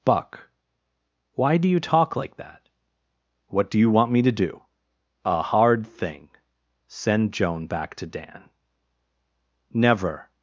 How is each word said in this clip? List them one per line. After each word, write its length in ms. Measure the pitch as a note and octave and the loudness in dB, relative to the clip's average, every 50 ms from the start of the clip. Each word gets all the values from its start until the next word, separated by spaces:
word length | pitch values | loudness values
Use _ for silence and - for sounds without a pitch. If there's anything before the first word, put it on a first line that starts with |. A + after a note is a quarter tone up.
| _ | _
"Buck, 460 | C3 A2+ E2+ - _ - - - _ _ _ _ _ _ _ _ _ _ _ _ _ _ _ _ _ _ | 2 0 0 -2 _ -20 -20 -20 _ _ _ _ _ _ _ _ _ _ _ _ _ _ _ _ _ _
why 240 | - B2+ C#3 D#3+ | -2 0 2 2
do 100 | E3+ E3+ | 2 2
you 120 | F#3 F3+ E3+ | 2 0 0
talk 360 | E3 - F3+ E3 D#3+ - - | 0 2 2 2 2 2 -2
like 220 | - - - _ | -8 -8 -8 _
that? 320 | - - - - - _ _ _ _ _ _ _ _ _ _ _ _ _ _ _ _ _ | -18 -18 -18 -20 -20 _ _ _ _ _ _ _ _ _ _ _ _ _ _ _ _ _
What 220 | _ - G2 G2+ - | _ -2 -2 -2 0
do 80 | - | 2
you 120 | G#2+ A2+ A2+ | 2 4 4
want 220 | G#2+ A2 A#2 A#2+ | 4 2 2 2
me 100 | B2 A#2+ | 2 2
to 100 | B2 B2+ | 2 2
do?" 320 | A#2 G2+ F#2+ D#2+ - - _ _ _ _ _ _ _ _ _ _ _ _ _ | 0 0 -4 -4 -4 -14 _ _ _ _ _ _ _ _ _ _ _ _ _
"A 180 | F#2 F2 E2 | -2 -2 -2
hard 440 | D#2+ - - G#2+ A2+ A#2+ A#2 A#2 G#2+ | -2 0 2 4 4 4 2 0 -2
thing. 440 | - - - F#2 E2 D2+ C#2+ D2 _ _ _ _ _ _ _ _ _ _ _ _ | -12 -10 -8 -8 -8 -8 -14 -20 _ _ _ _ _ _ _ _ _ _ _ _
Send 460 | _ - - - A2+ G#2 G#2+ A2 G#2 | _ -20 -6 -2 0 0 2 0 -2
Joan 340 | - - G2 F2 E2+ E2 E2 | -2 -2 -2 -2 -2 -6 -8
back 280 | D#2+ F2 E2 D#2 - - | -8 -8 -8 -8 -10 -12
to 100 | - F2 | -14 -14
Dan." 420 | D#2+ E2+ E2+ D#2 - - - - _ _ _ _ _ _ _ _ _ _ _ _ _ _ _ _ _ _ _ _ _ _ _ _ _ | -12 -12 -14 -16 -16 -20 -20 -20 _ _ _ _ _ _ _ _ _ _ _ _ _ _ _ _ _ _ _ _ _ _ _ _ _
"Never!" 580 | - A2+ A#2 A#2+ A#2 G2 F#2+ E2+ D2+ D2+ - _ _ _ | -2 2 4 4 2 2 0 -6 -6 -8 -16 _ _ _